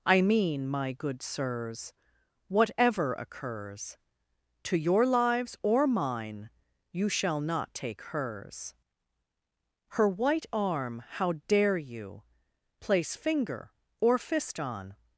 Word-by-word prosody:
I 185 Hz, 0 st, +8 dB
mean, 185 Hz, -9 st, +3 dB
my 135 Hz, -1 st, -2 dB
good 135 Hz, -1 st, -6 dB
sirs, 120 Hz, -5 st, -5 dB, 0.5 s
Whatever 215 Hz, -, +3 dB
occurs 105 Hz, -8 st, -9 dB, 0.7 s
To 175 Hz, -, +1 dB
your 180 Hz, +8 st, +4 dB
lives 240 Hz, -1 st, +2 dB
or 245 Hz, +8 st, +4 dB
mine, 115 Hz, -, -2 dB, 0.4 s
you 195 Hz, +4 st, -1 dB
shall 185 Hz, -6 st, +1 dB
not 160 Hz, +2 st, -3 dB
take 115 Hz, -5 st, -6 dB
hers! -, -, -7 dB, 1.2 s
Her 215 Hz, -2 st, +4 dB
white 270 Hz, -, +1 dB
arm 150 Hz, -, -2 dB
how 185 Hz, -3 st, -1 dB, 0.2 s
dare 205 Hz, -1 st, +5 dB
you 110 Hz, -, -10 dB, 0.6 s
place 185 Hz, -6 st, +1 dB
finger 305 Hz, -6 st, -2 dB, 0.3 s
or 240 Hz, +2 st, +5 dB
fist 310 Hz, -, -3 dB
on?' 100 Hz, -9 st, -7 dB
175 Hz, 110 wpm, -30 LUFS, -, 1.2 s, I